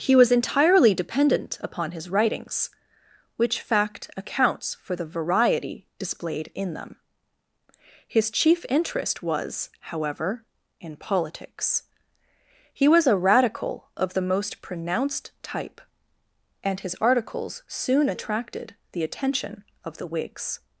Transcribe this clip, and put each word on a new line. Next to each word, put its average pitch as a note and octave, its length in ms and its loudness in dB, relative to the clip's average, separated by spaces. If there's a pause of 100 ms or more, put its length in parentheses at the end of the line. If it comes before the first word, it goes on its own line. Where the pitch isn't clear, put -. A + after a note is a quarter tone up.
He C4 140 4
was B3 160 10
entirely C#4 640 6
dependent - 680 0
upon E3 300 -6
his E3+ 180 -10
writings, - 640 -2 (680)
which A#3 240 0
fact G#3 560 -2
accounts - 640 -2
for - 140 -6
the E3+ 100 -6
variety E3 800 0 (140)
displayed D#3+ 560 -6
in F#3 180 -6
them. - 220 -12 (1120)
His - 240 2
chief E4+ 360 2
interest - 540 -2
was, - 480 -4 (220)
however, D#3 520 -4 (360)
in D#3+ 160 -12
politics. - 880 -4 (920)
He C#4 140 2
was D#4 180 6
a A3+ 100 6
Radical G#3 800 0
of - 200 -2
the F#3 100 0
most F#3+ 380 -4
pronounced F3+ 680 -6 (100)
type, - 360 -8 (840)
and G3 160 -2
his - 200 -8
articles A#3 680 0
soon C#4 420 2
attracted - 640 -6 (200)
the E3+ 100 -2
attention - 600 -4 (200)
of - 160 -10
the - 80 -6
Whigs. - 540 -6 (200)